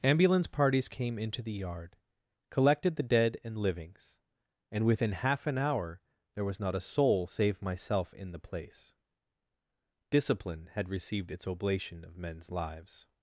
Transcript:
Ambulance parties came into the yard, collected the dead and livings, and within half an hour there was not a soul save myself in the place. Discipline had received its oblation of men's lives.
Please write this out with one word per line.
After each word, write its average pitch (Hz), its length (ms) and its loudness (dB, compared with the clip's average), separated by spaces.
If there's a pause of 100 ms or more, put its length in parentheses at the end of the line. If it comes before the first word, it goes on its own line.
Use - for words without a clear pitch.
Ambulance 175 440 6
parties 135 400 2
came 120 320 -4
into 110 240 -4
the 113 80 -6
yard, 87 440 -8 (540)
collected 147 460 4
the 147 80 -2
dead 117 400 4
and 113 120 -8
livings, 90 640 -4 (520)
and 107 120 0
within 113 280 4
half 131 340 -2
an 131 140 -2
hour 107 420 -2 (320)
there 104 100 -4
was 98 160 -4
not 95 140 0
a 95 80 0
soul 104 460 2
save 104 360 0
myself 92 520 -2
in 95 180 -12
the 87 80 -10
place. - 540 -12 (1160)
Discipline 92 640 0
had 98 160 -4
received 95 440 -4
its - 160 -8
oblation 92 560 -4
of 85 120 -18
men's 82 320 -10
lives. 82 580 -8 (160)